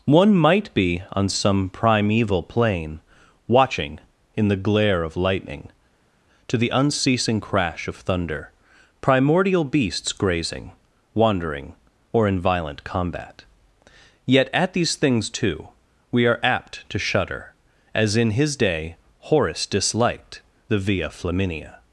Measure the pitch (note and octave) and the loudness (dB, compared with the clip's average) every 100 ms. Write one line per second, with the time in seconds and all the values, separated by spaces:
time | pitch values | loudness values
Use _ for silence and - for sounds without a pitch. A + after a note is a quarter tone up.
0 | - D#3 G3+ G3 D3+ G3 G3+ - F2+ F2 | 6 6 6 6 4 2 0 0 0 -2
1 | F#2 G2 G2 - G#2 G2 F#2+ - A2+ G#2+ | -4 -2 0 0 2 2 -2 0 2 2
2 | G#2 A2 A2 F#2 - A#2 A#2 F2+ D#2 D#2 | 2 0 0 -2 -2 -2 0 -2 -6 -12
3 | _ _ _ _ - A#2+ - - D2 D2+ | _ _ _ _ 2 4 4 0 -8 -10
4 | _ _ _ - G#2 G2 G2 G#2 G#2+ F2+ | _ _ _ -2 0 0 2 2 2 0
5 | E2 F2 F#2 F#2+ - D2 - _ _ _ | -2 -2 -2 -2 -6 -14 -16 _ _ _
6 | _ _ _ _ - B2 A#2+ B2+ C#3+ - | _ _ _ _ -4 -2 2 2 2 2
7 | C#3 B2 - G#2+ - G2+ E2+ - - - | 0 2 0 -2 0 -2 -2 -4 -10 -8
8 | - F2+ E2+ D2 - _ _ _ _ _ | -2 -2 -2 -6 -10 _ _ _ _ _
9 | - C3 C#3 E3+ G3 F#3 C#3 D3+ G2 - | 0 2 4 2 2 0 0 0 0 -4
10 | - - G2+ E2+ D#2+ C2 - - _ _ | -8 -2 0 0 -4 -10 -14 -20 _ _
11 | _ G#2+ A2 F#2+ E2 C#2+ C#2+ - _ _ | _ 0 2 2 -4 -8 -12 -20 _ _
12 | _ A#2 G#2 F#2+ F#2 F2+ D#2 D2 - F#2 | _ 0 2 2 0 0 -4 -10 -6 -4
13 | F2+ D#2 - - - _ _ _ _ - | -4 -6 -14 -20 -20 _ _ _ _ -20
14 | - _ - C3 C3 C3+ F#3 F3+ E3 - | -20 _ 2 2 2 -2 -2 0 -2 0
15 | C#3+ A#2+ G#2 - G#2+ D2+ - _ _ _ | 2 0 -2 -4 -4 -4 -12 _ _ _
16 | _ B2 A#2+ A2+ B2 A2+ - - - G2+ | _ 2 2 2 0 -2 -6 -20 -10 -6
17 | - G#2 F2 B1 - _ _ _ _ - | -2 -2 -2 -8 -14 _ _ _ _ -2
18 | A2 A2 A#2 G#2+ D3+ C3+ G#2 D#2+ D#2+ - | 0 2 0 0 -2 0 -2 -2 -8 -14
19 | _ _ - D#3 F#2+ D2+ - G2+ - G#2+ | _ _ 0 0 2 -4 -4 -2 -2 0
20 | A#2 E2 - - _ _ _ G#2+ F#2+ F#2+ | 0 -2 -14 -20 _ _ _ -2 0 -2
21 | D2+ - F2+ F2+ F#2+ D#2 C#2 - _ | -4 -6 -4 -2 -2 -6 -12 -20 _